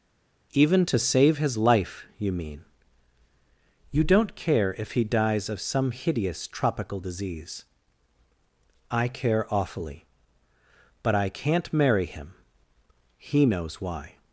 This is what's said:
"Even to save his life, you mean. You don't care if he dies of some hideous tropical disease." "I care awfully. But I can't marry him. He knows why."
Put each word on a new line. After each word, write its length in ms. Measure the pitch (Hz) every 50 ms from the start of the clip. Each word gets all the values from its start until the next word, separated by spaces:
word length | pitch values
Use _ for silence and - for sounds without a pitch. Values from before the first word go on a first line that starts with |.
| _ _ _ _ _ _ _ _ _ _
"Even 320 | - 139 147 151 180 190 180
to 140 | - - 120
save 400 | - - - 131 139 151 160 139
his 180 | 151 143 120
life, 520 | 107 107 120 120 104 87 - - - - - _ _
you 140 | 104 98
mean. 320 | 92 87 80 76 73 73 - _ _ _ _ _ _ _ _ _ _ _ _ _ _ _ _ _ _ _ _ _ _ _ _ -
You 120 | - 143
don't 340 | 156 156 180 208 226 - -
care 380 | - - 170 151 117 101 95 -
if 140 | - 107 -
he 120 | - 127 113
dies 460 | 101 120 110 110 110 110 107 98 -
of 100 | 107 95
some 320 | - - - 135 131 131
hideous 560 | 123 - - 170 151 123 98 92 85 - -
tropical 540 | - - - - - - - 101 - 101 95
disease." 640 | 87 92 90 90 101 95 85 78 71 - - - - _ _ _ _ _ _ _ _ _ _ _ _ _ _ _ _ _ _ _ _ _ _ _ _ _
"I 200 | 120 117 120 123
care 440 | 127 - - 117 110 110 107 -
awfully. 540 | 107 101 92 - - 101 85 76 71 80 _ _ _ _ _ _ _ _ _ _ _ _ _ _ _ _ _ _ _ _
But 140 | - 117 104
I 140 | 101 101
can't 440 | 98 - - - 143 160 175 - -
marry 340 | - 151 143 135 113 98 90
him. 300 | 80 - 82 71 80 - _ _ _ _ _ _ _ _ _ _ _ _ _ _ _ _
He 300 | _ - - - 147 147
knows 340 | 123 98 87 82 82 - -
why." 360 | 98 90 85 78 71 - - _ _ _